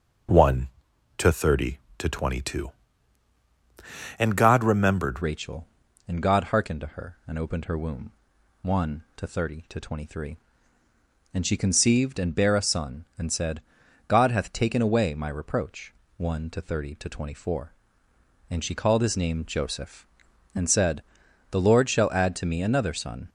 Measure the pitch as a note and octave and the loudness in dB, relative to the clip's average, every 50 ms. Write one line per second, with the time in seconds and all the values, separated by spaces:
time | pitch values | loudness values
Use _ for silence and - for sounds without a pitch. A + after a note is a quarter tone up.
0 | _ _ _ _ _ - E2 E2+ D#2 C#2+ C2 B1+ B1+ - _ - _ _ _ _ | _ _ _ _ _ 6 8 8 8 8 4 0 -4 -6 _ -20 _ _ _ _
1 | _ _ _ - - F#2 E2 - - D#2 C#2+ C2 B1+ B1+ C#2+ - _ _ - _ | _ _ _ 2 2 2 2 4 2 2 2 2 0 -6 -6 -10 _ _ -16 _
2 | - D2 - - - C2 C2 A#1+ B1 - - - - - - _ _ _ _ _ | -6 -6 -4 -2 -4 -4 -4 -4 -6 -6 -8 -8 -8 -8 -14 _ _ _ _ _
3 | _ _ _ _ _ _ _ _ _ _ _ _ _ _ _ - - - - - | _ _ _ _ _ _ _ _ _ _ _ _ _ _ _ -20 -20 -18 -16 -16
4 | - - - - A2+ A2+ G#2+ F#2 A#2 A2+ B2 B2 A2+ A2 G#2+ G2+ G2+ G2 G2 F#2 | -16 -16 -4 0 0 0 4 6 6 6 6 6 6 4 4 4 4 4 4 2
5 | D#2 C#2 C2+ - F2 D#2 D2+ - - - - D#2+ D#2+ _ _ _ _ _ _ _ | 0 -2 -2 -2 -4 -4 -4 -6 -10 -12 -10 -12 -14 _ _ _ _ _ _ _
6 | _ - F2 E2+ D#2 F#2+ G2 G2+ F#2 - - A2 G2 - E2 D2 D2 - - - | _ -8 -6 -2 2 2 2 2 2 2 0 0 0 -2 -8 -8 -8 -10 -12 -14
7 | D#2+ D#2+ - _ _ - D#2+ D#2+ D#2+ D2+ - E2 D#2 - E2+ D#2 D#2+ D#2+ D2 B1 | -14 -14 -18 _ _ -8 -6 -6 -4 -4 -4 -6 -4 -4 -4 -4 -4 -6 -6 -8
8 | - - _ _ _ _ _ _ _ _ _ _ - F#2 F#2+ F#2 E2+ D#2 D2 D#2+ | -10 -14 _ _ _ _ _ _ _ _ _ _ -2 0 0 2 0 0 -4 -8
9 | - _ _ - - - - F#2+ E2+ D#2 D2 D#2+ - _ - - - - E2 D2+ | -12 _ _ -12 -12 -6 -4 -4 -4 -4 -6 -10 -16 _ -12 -12 -8 -8 -8 -8
10 | D2+ - - D#2+ D2+ C#2+ D#2 _ _ _ _ _ _ _ _ _ _ _ _ _ | -8 -10 -10 -10 -8 -8 -10 _ _ _ _ _ _ _ _ _ _ _ _ _
11 | _ _ _ _ _ _ - F2+ E2+ - G#2+ - - F#2+ F2+ - - A#2+ A#2 B2 | _ _ _ _ _ _ -6 -4 -2 -2 -2 0 0 0 2 4 4 4 4 4
12 | C3 C3+ C3+ - F#2 F2 D#2 - G2+ G2+ G#2 G2+ - - - F2 D2+ C2 B1 D#2 | 2 0 -2 -4 -4 -2 0 2 2 4 2 2 0 -2 -4 -4 -6 -6 -10 -14
13 | F2 _ _ - E2+ D#2 - - E2+ D#2+ D#2 D2+ _ _ _ _ _ _ _ _ | -16 _ _ -8 -6 -4 -4 -2 -4 -4 -4 -8 _ _ _ _ _ _ _ _
14 | _ - G#2 A2+ B2+ B2+ A#2+ G#2 - - - - A#2+ A2+ - B2 A#2 G#2+ A2 A#2 | _ 2 4 6 6 4 2 0 -2 -4 -2 -2 -2 0 2 2 2 2 4 2
15 | G#2+ E2 D2 D2+ D2+ D2+ C#2+ D2+ D2+ - - B2 D#2 - - - - - _ _ | 2 0 -2 -4 -6 -6 -6 -8 -8 -4 -4 -4 -4 -4 -10 -18 -20 -20 _ _
16 | _ _ _ - F2 E2 E2 D#2 D#2+ D#2+ - - - - E2+ D#2 C#2+ C#2+ D2+ - | _ _ _ -4 -4 -2 -2 -4 -6 -6 -8 -10 -6 -4 -6 -4 -4 -8 -12 -12
17 | - - - - D2+ D2 C#2+ - - F2+ E2+ C2+ B1+ - _ _ _ _ _ _ | -12 -12 -8 -8 -8 -10 -10 -8 -6 -4 -4 -4 -6 -10 _ _ _ _ _ _
18 | _ _ _ _ _ _ _ _ _ _ F2+ E2+ - - E2+ - - G#2+ A2 A2+ | _ _ _ _ _ _ _ _ _ _ -6 -4 -4 -4 -8 0 2 2 4 4
19 | A#2+ G#2+ - F#2+ F2 E2 D#2+ D#2+ D#2+ - - D#2+ C#2 - - - C2+ - - - | 2 0 0 0 0 0 -2 -2 -4 -4 -4 -4 -4 -4 -6 -10 -10 -14 -14 -20
20 | - _ _ _ _ _ _ _ _ _ _ F#2+ F2+ - - G#2+ F#2+ E2+ D#2 - | -20 _ _ _ _ _ _ _ _ _ _ -4 0 2 2 2 2 2 0 -4
21 | - _ _ _ _ _ _ _ _ _ - F#2+ F2+ G#2 A2+ A#2+ C3 C3 - - | -10 _ _ _ _ _ _ _ _ _ -2 2 4 6 6 6 4 2 2 2
22 | G#2+ F#2 - F#2 F#2 F#2 F2 - - E2+ E2 E2 F#2 G#2 B2 C#3+ A2+ E2+ D2+ - | 2 2 2 2 0 0 0 -2 -4 -2 -2 0 0 0 0 0 0 -2 -6 -6
23 | - - A#1 B1+ - F2 | -8 -10 -10 -10 -12 -14